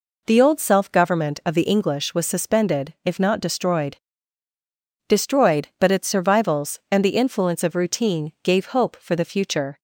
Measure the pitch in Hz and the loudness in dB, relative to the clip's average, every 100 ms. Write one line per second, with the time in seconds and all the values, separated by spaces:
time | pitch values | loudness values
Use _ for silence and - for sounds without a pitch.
0 | _ _ - 226 269 311 - 196 196 180 | _ _ 2 4 4 2 2 0 2 0
1 | 175 170 151 147 - 165 - 202 185 143 | 2 0 -2 -4 -2 -2 0 0 0 -4
2 | - 175 165 175 - 220 208 143 151 _ | -4 -4 -4 -6 -2 0 0 -2 -4 _
3 | 180 175 190 220 175 - 185 170 143 - | -6 -2 -2 -2 -4 -4 -2 -2 -4 -10
4 | _ _ _ _ _ _ _ _ _ _ | _ _ _ _ _ _ _ _ _ _
5 | _ 208 - 277 214 151 147 _ 185 190 | _ 0 2 2 4 2 -4 _ 0 2
6 | - 196 180 208 202 147 147 - _ 202 | 0 -2 2 2 2 -2 -4 -12 _ 0
7 | 196 208 254 - 185 170 175 180 180 - | 2 0 -2 0 -2 0 -2 -2 -4 -2
8 | 226 165 151 _ - 185 - 262 214 - | -2 -2 -6 _ 0 0 0 -2 -2 -4
9 | - 170 170 202 196 156 139 139 | -4 -4 -2 -4 -4 -4 -4 -8